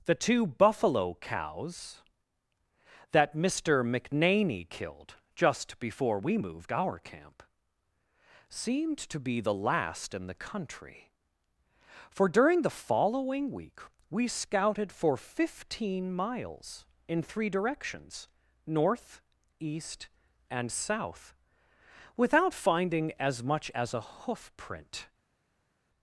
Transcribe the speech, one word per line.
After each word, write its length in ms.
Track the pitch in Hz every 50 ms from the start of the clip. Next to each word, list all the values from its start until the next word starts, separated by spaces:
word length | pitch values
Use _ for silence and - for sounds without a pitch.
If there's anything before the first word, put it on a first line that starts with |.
| _
The 100 | - 165
two 320 | - - - 240 240 233
buffalo 680 | 165 127 - 190 214 214 - - 202 135 107 92 90 85 _
cows 800 | - - 120 92 78 76 78 85 120 170 175 - - - - - _ _ _ _ _ _ _ _ _ _ _ _ _ _ _ _ _ - - - - _
that 240 | - 156 147 147 -
Mister 480 | 156 170 190 - - - 165 147 131 120
McNaney 840 | 117 123 123 - - 139 147 160 180 196 214 208 170 110 90 85
killed 480 | _ - - 101 80 73 73 73 - - - _ _ _
just 420 | - 175 151 135 - - - -
before 400 | - 127 113 - - 139 120 107
we 220 | 98 98 160 220 220
moved 340 | - 90 80 82 85 -
our 260 | 120 131 185 175 98 85
camp 460 | _ - - 78 73 73 _ - - _ _ _ _ _ _ _ _ _ _ _ _ _ _ _ _ _ - - _ _
seemed 500 | - - - 220 254 285 320 320 294 -
to 220 | - - - 151
be 220 | 127 127 120 117
the 120 | 101 110 104
last 600 | 95 101 120 156 165 101 82 82 - - - -
in 120 | 95 92
the 80 | 92 92
country, 760 | _ - - - 208 160 - - - - - - - - _ _ _ _ _ _ _ _ _ _ _ _ _ _ _ _ - - - - -
for 200 | - - 196 185
during 320 | 147 214 262 311 359 359
the 80 | 262 165
following 840 | - - - - 113 113 151 202 233 269 269 262 262 277 285 254
week 280 | 143 90 82 - _ - - - _ _ _ _
we 160 | 156 214 247
scouted 640 | 226 - - - - - 196 196 214 202 208 214 180
for 280 | - - - 160 135 117
fifteen 960 | - - - - 320 311 - - - _ - - 233 196 185 185 185 185 185
miles 720 | 180 190 226 254 214 113 85 78 - - - - - - _ _ _ _
in 160 | - 165 170
three 280 | 160 - - 214 220 208
directions, 800 | 175 196 196 240 294 - - - - 78 73 73 - - - _ _ _ _ _ _ _ _
north, 540 | 156 160 156 151 185 233 - - - - - _ _ _ _ _ _ _ _
east, 480 | 160 156 151 165 - - - - - - _ _ _ _ _ _ _ _
and 220 | 123 127 120 113
south, 600 | - - - - 214 226 - 87 80 - - - - _ _ _ _ _ _ _ _ _ _ - - - - - _
without 380 | - 247 240 - 311 370 370 -
finding 580 | - - 196 165 175 185 180 165 160 156 160 - -
as 240 | 135 139 131 117 117
much 260 | 131 151 151 - - -
as 200 | 123 120 113 -
a 360 | 117 - - - - - -
hoof 220 | 220 - - - _
print. 520 | - - - 92 80 - _ - - - - _ _ _ _ _ _ _ _ _ _ _ _ _ _ _ _ _ _